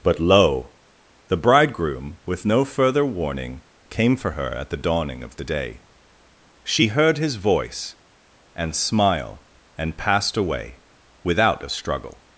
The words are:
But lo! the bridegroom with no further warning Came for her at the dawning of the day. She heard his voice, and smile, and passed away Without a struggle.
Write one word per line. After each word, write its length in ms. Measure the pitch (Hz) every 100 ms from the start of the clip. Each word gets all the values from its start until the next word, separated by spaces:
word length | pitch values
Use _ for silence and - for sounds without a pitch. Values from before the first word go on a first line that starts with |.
But 160 | 90 80
lo! 540 | 85 98 85 65 - _ _ _ _ _ _
the 100 | 90
bridegroom 800 | 120 139 151 117 80 65 69 85
with 200 | - 90
no 200 | 104 113
further 400 | 139 - 131 139
warning 580 | 143 92 76 67 64 67 _ _ _
Came 280 | - 117 127
for 160 | 95
her 180 | 80 65
at 220 | 60 69
the 60 | 73
dawning 460 | 82 82 73 64
of 140 | 60 -
the 80 |
day. 400 | 69 76 62 57 _ _ _ _ _ _ _ _
She 240 | - - 113
heard 300 | 117 160 147
his 180 | 156 113
voice, 600 | 101 82 60 - - - _ _ _ _ _ -
and 180 | 82
smile, 720 | 80 - 110 101 82 57 52 _ _ _ -
and 200 | 80 -
passed 400 | - 101 - 113
away 400 | 92 65 57 - _ _ _ _
Without 420 | 90 85 110 78
a 60 | 69
struggle. 540 | - - 69 - - _